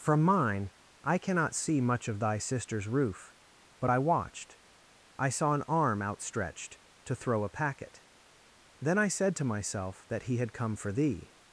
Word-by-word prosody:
From 155 0 +5
mine, 105 - +3 0.3
I 170 +6 +3
cannot 175 -4 +1
see 155 -3 +2
much 125 -2 +1
of 110 -4 -3
thy 105 -1 +1
sister's 110 -3 -3
roof, 120 -5 -1 0.4
but 125 -1 +2
I 125 0 +5
watched, 165 +5 0 0.6
I 135 - +2
saw 150 +3 +2
an 145 -2 +1
arm 150 -10 +2
outstretched, 100 +1 -5 0.2
to 130 - -4
throw 110 -3 0
a 100 - -3
packet. 150 -3 -5 0.7
Then 165 +8 +2
I 210 -1 +5
said 195 +1 +2
to 155 - -2
myself 100 -5 -4
that 115 -3 -4
he 125 -1 -1
had 120 -2 -2
come 110 -3 -3
for 100 -1 -5
thee. 135 - -1
125 Hz, 170 wpm, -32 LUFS, 105-155 Hz, 0.7 s, From